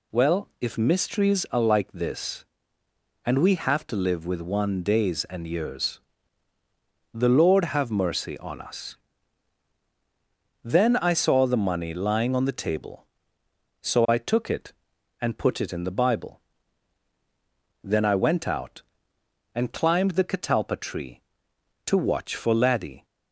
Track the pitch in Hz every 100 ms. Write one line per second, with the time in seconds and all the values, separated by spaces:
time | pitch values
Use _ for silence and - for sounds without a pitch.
0 | _ 113 139 190 - _ 120 - 117 180
1 | - - 202 196 - 123 113 107 98 87
2 | 82 - - - _ _ _ _ _ _
3 | _ _ - 131 180 185 - 147 - 104
4 | 92 87 85 90 85 101 101 95 90 110
5 | 101 80 - 90 82 82 76 67 - -
6 | _ _ _ _ _ _ _ _ _ _
7 | _ 113 123 127 175 190 165 147 127 104
8 | 90 82 - 73 85 73 - - - -
9 | _ _ _ _ _ _ _ _ _ _
10 | _ _ _ _ _ _ 117 151 226 240
11 | 175 170 - 131 131 120 98 87 82 82
12 | 101 107 120 127 131 131 90 78 50 50
13 | _ _ _ _ _ _ _ _ - 123
14 | 117 117 - 226 - 85 - _ _ _
15 | _ _ 120 113 131 - 98 87 90 98
16 | 127 107 82 - _ _ _ _ _ _
17 | _ _ _ _ _ _ _ _ 98 107
18 | 107 98 120 175 - 73 64 - _ _
19 | _ _ _ _ _ 120 123 - 165 175
20 | 196 170 180 185 - 123 107 98 - 82
21 | 65 62 _ _ _ _ _ _ - 196
22 | 120 69 - - 117 117 127 120 82 65
23 | _ _ _